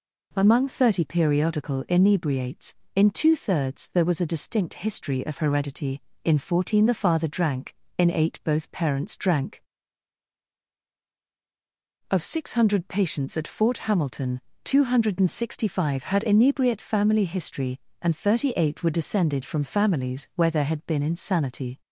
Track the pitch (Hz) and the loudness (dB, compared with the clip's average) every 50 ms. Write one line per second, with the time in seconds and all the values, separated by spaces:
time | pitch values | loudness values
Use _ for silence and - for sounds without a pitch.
0 | _ _ _ _ _ _ - 196 196 208 226 247 262 262 - - 262 233 196 - | _ _ _ _ _ _ -2 4 4 6 6 4 2 -2 0 2 2 2 4 2
1 | 165 _ - 175 165 151 147 143 151 165 160 151 - - 135 135 - - 175 175 | -2 _ 0 2 2 4 2 2 2 0 -2 -4 -4 -2 -4 -4 -2 0 2 4
2 | 190 208 208 180 - 151 139 131 127 123 - _ - - - - - - _ 196 | 4 4 4 2 0 -2 -2 -2 -2 -4 -6 _ -10 -12 -12 -14 -20 -4 _ 2
3 | 202 208 - - - 320 320 - - - 180 151 135 131 - - - - _ 180 | 2 4 2 2 2 2 2 2 0 0 0 0 0 -2 -4 -6 -12 -2 _ 0
4 | 165 170 170 - 180 151 165 156 - - - 226 185 - - - - 214 - - | 2 2 0 0 0 -2 -2 -4 -4 -2 -2 -2 -2 -2 -6 -6 -6 -4 -4 -4
5 | - 151 135 131 - - 147 - 160 147 143 143 143 143 - - 147 135 135 139 | -4 -4 -4 -4 -4 -6 -4 -2 0 0 0 0 -2 -4 -6 -6 -4 -4 -4 -6
6 | _ - - _ _ 170 156 143 - - 175 175 185 - - 208 214 240 233 - | _ -20 -20 _ _ 0 0 0 0 0 -2 -2 0 2 2 2 2 2 0 0
7 | - 180 165 160 165 156 - - 175 151 131 127 151 - _ _ - - _ - | 0 0 2 2 0 -2 -2 -2 -2 -2 -2 -4 -8 -12 _ _ -20 -10 _ 0
8 | 175 170 - - 156 160 - - _ 160 151 160 - _ - - 175 151 139 139 | 0 2 2 2 0 0 -2 -6 _ -2 -2 -2 -4 _ -8 -4 -2 -2 -2 -2
9 | 143 - - - - 185 165 143 135 - - - _ _ _ _ _ _ _ _ | -4 -6 -8 -2 0 0 0 0 -2 -4 -10 -16 _ _ _ _ _ _ _ _
10 | _ _ _ _ _ _ _ _ _ _ _ _ _ _ _ _ _ _ _ _ | _ _ _ _ _ _ _ _ _ _ _ _ _ _ _ _ _ _ _ _
11 | _ _ _ _ _ _ _ _ _ _ _ _ _ _ _ _ _ _ _ _ | _ _ _ _ _ _ _ _ _ _ _ _ _ _ _ _ _ _ _ _
12 | _ _ 190 185 - - - 320 - - - 240 233 202 208 190 175 _ - 196 | _ _ -2 -2 -2 -2 -6 -6 -6 -2 0 2 2 2 2 0 -2 _ -2 -2
13 | 196 156 - 147 135 127 - 160 151 - - - 220 233 247 - - 214 214 180 | -2 0 0 -4 -4 -4 -4 -6 -8 -8 -4 -2 0 0 0 -2 -2 0 0 0
14 | 151 131 - - 135 127 123 131 _ - - _ _ - - 277 277 240 247 240 | 0 -2 -4 -4 -4 -4 -4 -6 _ -16 -20 _ _ 0 2 2 2 4 2 2
15 | 214 220 180 190 190 175 - - 233 233 - - 226 196 - - 165 147 139 135 | 2 0 0 0 0 0 0 -2 -4 -4 -4 -4 -4 -2 -2 0 0 0 -2 -4
16 | - - 190 202 - - 202 208 240 277 269 - 262 247 226 - - - - 202 | -4 -2 -2 -2 0 2 2 4 4 2 2 2 0 -2 -2 -4 -6 -4 -2 0
17 | 208 208 214 220 202 165 170 190 - - - - 135 127 127 - - - - _ | 2 2 2 0 0 -2 -2 -4 -6 -4 -4 -4 -4 -4 -4 -8 -12 -20 -20 _
18 | - 170 160 - - 208 220 240 - 277 - - 165 147 147 - - 165 151 165 | -2 -2 -2 0 2 0 2 2 0 -2 0 0 0 0 -2 -2 -4 -2 0 0
19 | 156 - - 202 175 151 143 135 131 - - 147 143 - - 202 208 214 175 135 | -2 0 0 0 0 0 0 -2 -4 -4 -4 -4 -4 -2 0 0 2 2 0 0
20 | 127 127 127 139 - _ _ - 170 165 156 156 143 143 160 151 _ - 160 143 | -2 -4 -6 -6 -10 _ _ 0 0 2 2 0 0 0 -2 -4 _ -2 -2 0
21 | 143 151 170 - - - 190 165 147 131 - - 135 123 127 _ _ _ | 0 -2 -2 -4 -2 -2 0 0 0 -2 -4 -6 -6 -8 -8 _ _ _